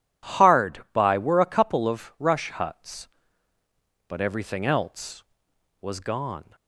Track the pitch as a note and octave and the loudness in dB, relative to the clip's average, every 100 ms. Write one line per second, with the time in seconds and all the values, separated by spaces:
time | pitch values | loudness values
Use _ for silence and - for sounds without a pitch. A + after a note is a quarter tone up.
0 | _ _ - - F#3+ D3+ G2 - - A2+ | _ _ -14 6 8 8 2 -8 -4 2
1 | G2+ G2+ A#2+ F3 F3 - A3 C#3+ A2+ A2+ | 2 2 2 2 2 2 0 0 -2 -4
2 | - _ D#3 D#3 - - E2 - - - | -10 _ -2 -2 -4 -6 -6 -6 -18 -18
3 | - _ _ _ _ _ _ _ _ _ | -18 _ _ _ _ _ _ _ _ _
4 | _ F2 G2+ G#2+ G2+ G2 A2 C#3+ F2 - | _ -6 -4 -4 -8 -6 -2 -2 -4 -12
5 | - - _ _ _ _ _ _ F#2+ F#2+ | -18 -18 _ _ _ _ _ _ -10 -8
6 | F#2+ A#2 C#3 E2+ - _ | -8 -6 -8 -12 -16 _